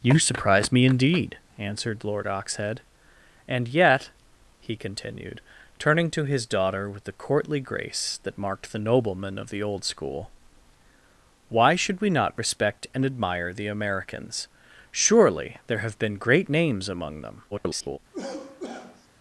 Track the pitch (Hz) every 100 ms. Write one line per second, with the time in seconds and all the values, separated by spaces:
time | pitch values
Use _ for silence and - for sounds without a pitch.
0 | 120 156 - 120 104 98 107 127 131 127
1 | 131 175 - - _ - 101 107 120 107
2 | 107 104 101 98 - - 104 117 _ _
3 | _ _ _ _ - 127 117 147 175 135
4 | - _ _ _ _ _ - 110 98 101
5 | 110 - - - _ - - _ 147 156
6 | 170 165 139 139 113 101 95 95 101 101
7 | - - - 143 147 147 131 - - -
8 | - - 98 - 98 95 - 110 107 127
9 | 113 92 98 98 104 101 104 101 - -
10 | 69 69 - - - _ _ _ _ _
11 | _ _ _ _ _ 113 123 180 - 185
12 | 208 156 101 - 113 - 104 - - 131
13 | 135 127 95 90 87 92 104 104 104 95
14 | - - - - - _ _ - - -
15 | - 226 165 78 67 - - 110 110 -
16 | 110 101 117 147 190 151 165 101 95 87
17 | 78 76 55 53 _ 101 87 78 - 69
18 | _ - - - - - - - - -
19 | _ _